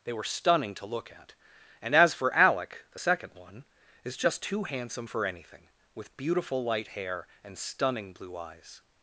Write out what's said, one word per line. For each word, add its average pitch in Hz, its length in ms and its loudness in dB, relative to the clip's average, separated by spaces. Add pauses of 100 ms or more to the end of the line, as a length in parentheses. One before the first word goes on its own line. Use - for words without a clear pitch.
They 120 100 -4
were 110 100 -4
stunning 139 520 2
to - 100 -8
look 113 260 -6
at, - 240 -20 (460)
and 120 140 0
as 165 180 8
for 127 200 0
Alec, 139 600 4
the - 60 -14
second - 380 0
one, 92 300 -16 (400)
is 127 120 -8
just - 260 0
too 208 220 -4
handsome 120 440 -6
for 113 200 0
anything, 87 420 -8 (260)
with - 220 -12
beautiful 147 480 0
light 110 240 0
hair 92 380 -6 (160)
and 98 160 -12
stunning 117 540 -2
blue 90 240 -12
eyes. 82 460 -14 (200)